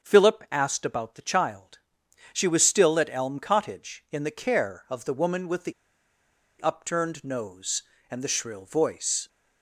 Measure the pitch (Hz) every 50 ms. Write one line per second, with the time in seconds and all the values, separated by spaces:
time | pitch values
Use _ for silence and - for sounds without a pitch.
0 | _ - - 202 185 220 220 - - _ 143 143 139 139 - - - 135 - 120
1 | 113 110 _ - _ - - 190 170 127 104 98 95 _ - _ _ _ _ _
2 | _ _ _ _ - - _ - - 180 160 160 - - - 208 185 156 160 165
3 | 151 - 123 131 131 131 139 139 - - 202 214 202 - 98 - - - - -
4 | _ _ - 147 147 151 147 - - 247 247 185 113 98 92 - - _ 131 120
5 | - - 135 127 170 175 175 180 185 165 175 175 - 170 - _ _ _ _ _
6 | _ _ _ _ _ _ _ _ _ _ _ _ - 160 - - _ - 170 170
7 | 170 165 160 139 - 135 131 123 110 95 92 95 95 - - - - _ _ _
8 | _ _ 123 123 131 - - - - - 107 98 95 - - 151 156 123 90 -
9 | - - - - - - _ _ _ _ _ _